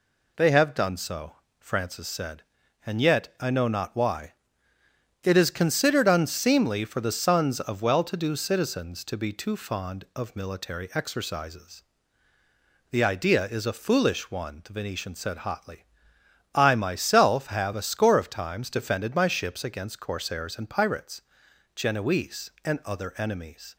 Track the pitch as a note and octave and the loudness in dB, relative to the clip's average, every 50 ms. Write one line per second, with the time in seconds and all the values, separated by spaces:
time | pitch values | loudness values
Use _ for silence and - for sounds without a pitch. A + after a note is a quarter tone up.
0 | _ _ _ _ _ _ _ - E3 D#3+ C#3 C#3+ D#3 D3 C#3 - G#2 F#2+ F2+ F2+ | _ _ _ _ _ _ _ 4 4 6 8 6 6 6 2 0 0 0 0 -4
1 | - - F2+ D#2 D#2 D#2+ - _ _ _ _ _ _ - - G2 F#2 F2 - - | -6 -6 -6 -8 -8 -12 -16 _ _ _ _ _ _ -4 -2 -2 -2 -4 -10 -12
2 | F2 - - - F#2 D#2+ D#2+ D#2 _ _ _ _ _ _ _ _ _ A2+ G#2+ A2 | -10 -10 -8 -8 -8 -8 -10 -14 _ _ _ _ _ _ _ _ _ -6 -2 2
3 | C3+ E3 D#3 A#2 - - _ _ B2+ B2+ B2+ C3 B2 A#2 A2 G2+ F#2 - _ A#2 | 4 4 4 4 0 -6 _ _ -2 0 2 2 2 2 0 -2 -4 -4 _ 0
4 | A#2+ A2+ F2 D#2 D2+ - _ _ _ _ _ _ _ _ _ _ _ _ _ _ | 0 0 0 -4 -8 -16 _ _ _ _ _ _ _ _ _ _ _ _ _ _
5 | _ _ _ _ - F#3 F3 F3+ F3 - - - E3+ D#3+ - - - C#4+ C#4+ C#4+ | _ _ _ _ 2 6 6 6 6 4 2 2 0 2 2 4 2 4 4 6
6 | A#3+ G3 F3+ F3 D#3+ - - - - A#3+ C#4 C#4+ G#3+ B2 G#2 G#2 G#2+ - - B2+ | 6 6 6 6 4 0 -2 0 2 4 4 4 4 2 0 -2 -4 -4 -4 -2
7 | A2 A#2 - - - F3 F3+ E3+ D#3 C#3+ B2 - - - G#2 F#2+ A2+ A#2 C3 D#3+ | -2 -2 -2 0 2 4 4 4 4 2 -2 -2 -4 -6 -6 0 2 4 4 4
8 | E3+ - - F3 D#3+ D#3 D#3 C#3 - - F#3+ F#3+ D#3+ - - F#2 E2+ E2+ F2+ - | 2 0 -4 -4 -2 -4 -4 -4 -2 -2 0 0 0 -2 -4 -8 -8 -8 -12 -12
9 | - - A#2 G#2 A2 G#2+ G#2 - - G#3+ G#3+ - - - A2 G2 F#2 F#2 F#2+ F#2+ | -8 -8 -6 -4 -4 -4 -4 -4 -4 -4 -4 -4 -6 -6 -6 -6 -4 -6 -8 -10
10 | - _ _ B2+ B2 A2 _ G#2 F#2+ F#2+ F#2+ F#2 - - F2 F2 F#2 - - D#3 | -12 _ _ -8 -8 -8 _ -8 -8 -6 -8 -8 -8 -8 -8 -10 -10 -6 -6 -6
11 | - - - B2 G#2 - F2 D#2+ D#2 D#2+ E2 D2+ - _ - - _ _ _ _ | -6 -4 -8 -8 -6 -6 -8 -8 -8 -10 -14 -18 -20 _ -20 -20 _ _ _ _
12 | _ _ _ _ _ _ _ _ _ _ _ _ _ _ _ _ _ _ - A#2+ | _ _ _ _ _ _ _ _ _ _ _ _ _ _ _ _ _ _ 2 2
13 | A#2 G2+ F#2+ F#2 - F#3+ F#3+ A2 F#2 G2+ A2+ A2+ G#2 A#2 G#2+ - - - A3+ C#4 | 4 4 2 0 2 4 4 4 2 0 -6 -4 -4 -4 -6 -6 0 2 2 4
14 | B3 C3+ F2+ - - - G2 F#2 E2 D2 D2+ D#2 - - G2+ G#2+ G#2 G2+ F#2+ - | 4 2 0 -2 -8 -8 -8 -8 -8 -8 -10 -14 -18 -10 -8 -8 -6 -6 -8 -8
15 | - G2+ F2 - - G#2 F2 - - G#2 F2+ - _ - E2 - _ _ _ _ | -8 -10 -12 -8 -6 -6 -6 -6 -6 -6 -8 -8 _ -18 -20 -20 _ _ _ _
16 | _ _ _ _ _ _ _ _ _ _ _ C#3+ C#3+ C#3 B2+ A2+ G2+ F#2 F2+ E2+ | _ _ _ _ _ _ _ _ _ _ _ 4 6 6 6 4 0 -2 -4 -4
17 | - - - A3+ - A2 G#2+ C#3 - - G2 G#2+ G2 G2+ G#2 G#2+ - - - - | -2 4 6 6 6 6 4 0 -4 -4 -2 -2 -2 -2 -2 -6 -6 -6 0 2
18 | A3 A#3 G#3+ C3+ F#2 - - - F2 E2 F2 G#2 B2 - - A#2 - - G2+ F#2+ | 4 4 4 4 2 -2 -8 -8 -6 -6 -6 -8 -10 -6 -6 -6 -2 -2 -2 -2
19 | G2+ A#2 C3 F3 F#3 F3 - - - F2+ - - - B2+ - G2 F#2+ G#2 - _ | -2 -2 0 0 0 0 0 -2 -4 -6 -8 -6 -10 -8 -8 -8 -10 -10 -10 _
20 | - - F2 E2 - - F2 E2 D#2+ E2+ - - A2 - - - G#3+ G#3+ A#2+ - | -8 -6 -6 -6 -6 -6 -6 -6 -6 -8 -8 -10 -10 -4 0 0 0 0 0 -6
21 | - - - - _ _ _ _ _ _ _ _ _ _ _ - - A#2 G#2+ G#2 | -8 -14 -16 -18 _ _ _ _ _ _ _ _ _ _ _ -2 -2 -2 -2 0
22 | G2 G#2+ F#3+ E3 A2+ - - - - - _ _ _ D#3 D3+ C#3 - G#2+ G2+ F#2 | 0 0 0 0 -2 -6 -12 -14 -14 -14 _ _ _ -4 -4 -4 -4 -6 -6 -6
23 | G2 F#2 _ - G#2+ G#2+ G2+ F2+ E2 D#2+ D2+ _ - - - | -6 -8 _ -4 -4 -4 -4 -6 -8 -12 -16 _ -20 -20 -18